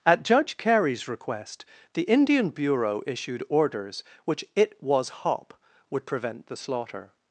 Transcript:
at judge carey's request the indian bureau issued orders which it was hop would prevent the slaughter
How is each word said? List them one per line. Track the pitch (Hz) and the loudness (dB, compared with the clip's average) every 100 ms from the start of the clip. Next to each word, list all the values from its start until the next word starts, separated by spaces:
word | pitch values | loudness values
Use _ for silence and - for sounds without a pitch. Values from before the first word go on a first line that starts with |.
at | 170 170 | 6 4
judge | - 240 311 - | 4 2 2 -4
carey's | 226 220 160 120 - | 2 2 2 -2 -6
request | 113 - 110 107 - - - _ | -8 -6 -8 -8 -18 -20 -20 _
the | - | -6
indian | 170 247 285 285 190 | 2 4 6 4 0
bureau | - 143 135 110 104 - | 0 0 2 0 -2 -4
issued | 120 - 123 - | -8 -8 -8 0
orders | 147 151 110 101 - - - | 2 2 -2 -8 -12 -18 -10
which | - 151 - - | -4 -4 -2 0
it | 208 - | 0 0
was | 139 135 127 | 0 0 0
hop | - 170 139 - - _ _ _ | -4 -2 -2 -6 -20 _ _ _
would | 135 - | -8 -4
prevent | 131 117 110 - | -4 -4 -8 -12
the | |
slaughter | 123 - 127 113 98 98 _ _ | -12 -6 -6 -6 -12 -14 _ _